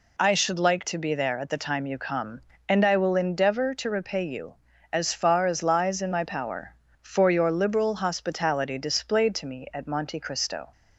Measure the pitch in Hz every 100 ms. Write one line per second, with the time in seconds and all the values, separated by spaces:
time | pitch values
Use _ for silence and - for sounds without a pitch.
0 | _ - 190 196 - 180 175 180 - 170
1 | 156 147 135 123 143 151 - 143 139 135
2 | - 139 110 120 - _ - 196 202 196
3 | 185 185 180 175 196 220 262 269 226 208
4 | 185 190 175 120 82 - _ _ _ 165
5 | 170 - 170 175 185 165 165 165 185 190
6 | 190 175 170 160 117 90 85 _ _ _
7 | - - 190 175 165 165 202 220 220 202
8 | 185 170 - 156 165 143 135 135 147 -
9 | - 214 226 202 139 127 - 143 147 147
10 | 151 156 - 135 - 82 65 _ _